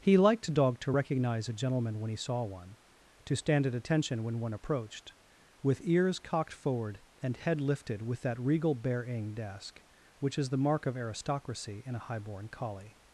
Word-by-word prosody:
He 195 -1 +9
liked 210 +3 +7
a - - +2
dog 135 -5 +5
to 135 - -1
recognize 130 -5 +1
a - - -2
gentleman 115 -1 -1
when 110 +1 -4
he 110 - -3
saw 120 +2 -2
one, 95 0 -11 0.5
to 140 - +1
stand 145 0 +4
at 125 - 0
attention 135 -1 +1
when 115 0 -3
one 115 -2 -3
approached, 115 0 -5 0.5
with 135 -2 +3
ears 180 +2 +4
cocked 160 -2 -1
forward 115 -7 -3 0.2
and 130 -2 -2
head 165 +3 0
lifted 135 -6 -1
with 120 +1 -4
that 125 -3 -2
regal 155 +4 +3
bearing 120 -3 -3
desk 100 -4 -10 0.4
which 140 +1 -1
is 140 -3 +1
the 140 - 0
mark 145 +2 +3
of 130 -1 -1
aristocracy 115 -2 -5
in 125 -2 -6
a - - -4
high 115 +1 -6
born 105 0 -10
collie. 105 -3 -9
125 Hz, 190 wpm, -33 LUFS, 110-140 Hz, 0.5 s, He